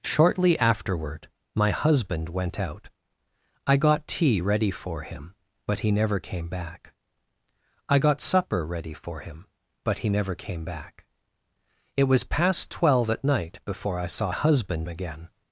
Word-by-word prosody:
"Shortly 175 +2 +4
afterward 95 -10 -1 0.3
my 105 0 +3
husband 105 - +1
went 90 +2 -4
out. 85 -7 -6 0.8
I 140 0 +6
got 150 +1 +3
tea 125 - +3
ready 105 +2 +1
for - - -7
him 80 +7 -13 0.3
but 105 -1 -1
he 110 - +1
never 105 -1 +1
came 85 0 -7
back. 90 -1 -9 0.9
I 140 - +5
got 150 0 +3
supper 185 - +3
ready 80 -1 -7
for 80 +1 -9
him 80 +4 -13 0.4
but - - -1
he 110 - -2
never 100 -2 0
came 85 -2 -8
back. 80 -3 -10 0.9
It 140 - +5
was 130 -1 +4
past 180 +3 +2
twelve 130 -8 +3
at 110 +4 -2
night 115 - -1
before 95 -2 -4
I 90 - -3
saw 95 +3 +1
husband 95 - +1
again. 85 -1 -9
100 Hz, 150 wpm, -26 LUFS, 85-135 Hz, 0.9 s, I